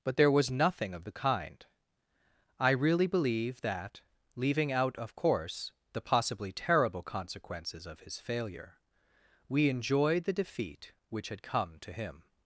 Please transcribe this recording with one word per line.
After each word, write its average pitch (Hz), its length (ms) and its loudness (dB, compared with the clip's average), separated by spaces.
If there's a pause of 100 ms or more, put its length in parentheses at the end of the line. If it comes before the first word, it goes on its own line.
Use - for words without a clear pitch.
But 123 140 -2
there 147 140 8
was 139 180 4
nothing 127 440 0
of 87 100 -10
the 101 80 -8
kind; 98 520 -4 (960)
I 131 120 4
really 156 340 4
believe 131 560 0
that, 98 400 -4 (340)
leaving 139 360 0
out 131 260 0
of 113 180 -10
course - 580 0 (200)
the - 80 -4
possibly 107 500 0
terrible 113 520 2
consequences 87 800 -10
of 78 140 -12
his - 180 -12
failure, 117 600 -8 (680)
we 143 220 4
enjoyed 139 540 2
the 190 100 0
defeat 117 600 -4 (160)
which 110 200 -6
had 101 140 -8
come 90 380 -2
to - 120 -12
him. 87 300 -10 (220)